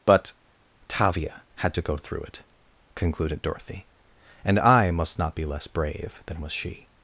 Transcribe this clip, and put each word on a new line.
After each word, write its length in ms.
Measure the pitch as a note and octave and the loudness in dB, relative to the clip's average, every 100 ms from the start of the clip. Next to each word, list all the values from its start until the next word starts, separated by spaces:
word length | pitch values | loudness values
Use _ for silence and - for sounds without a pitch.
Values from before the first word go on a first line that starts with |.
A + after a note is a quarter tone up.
"But 280 | - F#2+ - - _ _ _ _ - | 6 6 4 -16 _ _ _ _ -8
Tavia 560 | - G2 E2+ D2+ - _ | 0 0 0 -6 -10 _
had 180 | - F#2 | -4 -2
to 60 | - | -2
go 160 | E2 D2+ | -4 -6
through 240 | - D2 | -6 -10
it," 200 | - - - _ _ _ _ | -10 -16 -20 _ _ _ _
concluded 460 | - E2+ - D#2 D2+ | -2 -2 0 -4 -2
Dorothy, 460 | D#2 - - F#2+ - _ _ _ - - | -6 -8 -12 -16 -18 _ _ _ -20 -6
"and 160 | - G2 | 2 4
I 320 | A#2+ B2+ F#2+ | 6 6 4
must 280 | E2+ E2 - | 2 -2 -2
not 160 | D#2+ | -4
be 100 | - | -4
less 220 | D2+ D2 - | -6 -6 -6
brave 540 | E2 D2+ - - - | -2 -4 -4 -10 -12
than 160 | - D#2+ | -12 -10
was 120 | D#2 | -8
she." 380 | - - F2+ - _ | -8 -8 -12 -20 _